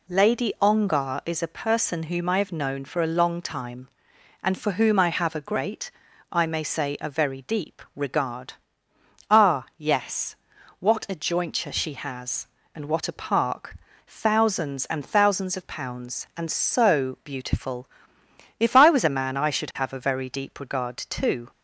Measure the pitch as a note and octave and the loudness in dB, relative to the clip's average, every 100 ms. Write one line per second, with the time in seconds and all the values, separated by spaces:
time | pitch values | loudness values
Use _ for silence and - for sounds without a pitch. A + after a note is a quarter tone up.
0 | - F3+ G#3 A#3+ A#3 - G#3 G#3+ G3+ D3 | -2 4 4 4 -2 2 2 4 2 0
1 | C3+ C3+ - E3+ E3 - A3 A3+ - E3 | 0 -4 -4 -4 -6 -4 0 0 0 -4
2 | D#3 F3 F3 F#3+ G3+ E3 C3+ C#3 C3+ F3 | -4 -2 0 0 0 -2 -2 -4 -6 -2
3 | E3 E3 F3 E3+ - D3 B2 B2 B2+ _ | 0 2 2 0 -6 -8 -8 -10 -16 _
4 | _ _ _ _ - F#3 G#3+ F3+ A3 G#3 | _ _ _ _ -4 -2 -2 2 2 4
5 | F3 - E3+ D#3 - G3+ D3 G#3+ - _ | 2 0 -2 -4 -4 -4 -4 -8 -12 _
6 | _ - _ F3 E3 D#3+ D#3 - C#3+ D3 | _ -20 _ -2 0 -2 -4 -2 -2 -2
7 | D#3 C#3 D3 C3+ - A3+ - - - - | -4 0 -2 -2 -4 -4 -4 -14 -18 -6
8 | C#3 D3+ C3 A#2+ B2+ - _ _ _ _ | -2 0 -2 -6 -12 -18 _ _ _ _
9 | _ _ _ A3 G3 C#3 - _ D3+ C3+ | _ _ _ 6 8 4 -4 _ 0 0
10 | - - - - _ _ - _ F#3 A3 | 0 -8 -10 -12 _ _ -20 _ 0 0
11 | - E3+ - E3+ F3 - - - D#3+ C#3 | -2 -6 -2 -2 -2 -6 -6 -6 -6 -6
12 | C#3+ B2 B2 - - _ _ - D3 D#3 | -8 -8 -8 -10 -10 _ _ -12 -2 -2
13 | - - - F#3+ B2+ - - - _ _ | -2 -8 0 2 2 -4 -10 -18 _ _
14 | _ - A3 G#3+ A3+ - D3 C#3 - D#3 | _ -2 2 4 2 2 -4 -6 -6 -6
15 | C#3 G#3 G#3 F#3+ F#3+ F#3 - - C3 B2 | 0 4 4 2 -4 -6 -8 -8 -6 -6
16 | B2 - - - E3 - - - A3+ D3+ | -8 -10 -10 -6 -6 -4 -2 4 4 4
17 | C3 B2+ - C3+ - - - B2 B2+ _ | 0 -6 -8 -8 -2 -2 -2 -8 -10 _
18 | _ _ _ _ - _ A#3 C4+ D4+ D4 | _ _ _ _ -20 _ 6 8 8 8
19 | E3+ C3+ C3 C3+ D3+ - C#3+ - C3 C3 | 2 0 -2 0 0 0 -6 -4 -4 -2
20 | C#3 C3 C3 C3+ C3+ - C3+ C3+ B2 B2 | -2 -2 -4 -6 -8 -10 -6 -4 -4 -8
21 | - - B3+ C3 A#2 _ | -10 -2 -2 -2 -6 _